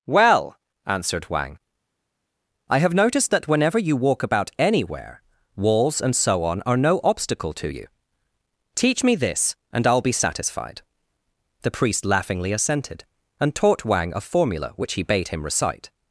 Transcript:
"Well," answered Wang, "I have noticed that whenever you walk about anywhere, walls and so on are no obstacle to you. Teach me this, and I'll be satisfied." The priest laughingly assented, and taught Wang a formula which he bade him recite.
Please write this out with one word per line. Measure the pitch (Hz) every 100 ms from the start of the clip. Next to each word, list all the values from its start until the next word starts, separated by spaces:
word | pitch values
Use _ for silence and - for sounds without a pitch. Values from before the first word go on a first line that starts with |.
| -
"Well," | 165 233 151 76 - _ _ -
answered | 98 90 87 -
Wang, | 78 69 71 _ _ _ _ _ _ _ _ _ _ _
"I | 131
have | 170
noticed | 175 226 277 -
that | 190 -
whenever | 151 151 220
you | 175 139
walk | 135 131
about | 104 107 95 -
anywhere, | 170 214 92 71 55 - _ _ _ -
walls | 104 110 139 -
and | 131
so | 120 - 92
on | 82 90
are | 120 123
no | 147 185
obstacle | 190 220 - 117 -
to | - 78
you. | 69 - _ _ _ _ _ _ _ _
Teach | - 247 247
me | 254
this, | 214 113 - - - _
and | 117 120
I'll | 123
be | 127
satisfied." | - 90 - - - 60 - _ _ _ _ _ _ _ _
The | 127
priest | - 123 -
laughingly | 98 98 - 92 92
assented, | 107 - 147 - - - _ _ _
and | 143
taught | - 208 196
Wang | 107 92 87
a | 104
formula | - 175 147 80 71 -
which | 131
he | -
bade | 85 104 85
him | 82
recite. | 76 - 95 - - _ _